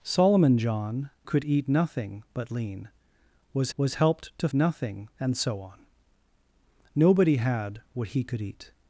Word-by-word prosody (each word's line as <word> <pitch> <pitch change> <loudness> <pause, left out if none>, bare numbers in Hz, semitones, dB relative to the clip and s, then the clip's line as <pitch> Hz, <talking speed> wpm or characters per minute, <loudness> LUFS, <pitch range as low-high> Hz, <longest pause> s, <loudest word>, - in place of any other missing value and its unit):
Solomon 180 -8 +6
John, 115 +4 -3
could 145 -1 0
eat 145 -1 0
nothing 125 -10 -1
but 120 -1 -6
lean, 105 -5 -7 0.6
was 135 -2 -1
was 140 -2 0
helped 160 +1 +1
to 165 - 0
nothing, 130 -10 -1
and 130 -1 -1
so 115 -5 -2
on. 95 -1 -18 1.1
Nobody 170 0 +6
had 115 -3 -2
what 120 -6 -5
he 130 +3 -1
could 120 -3 -6
eat. 100 -1 -11
125 Hz, 140 wpm, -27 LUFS, 110-150 Hz, 1.1 s, Solomon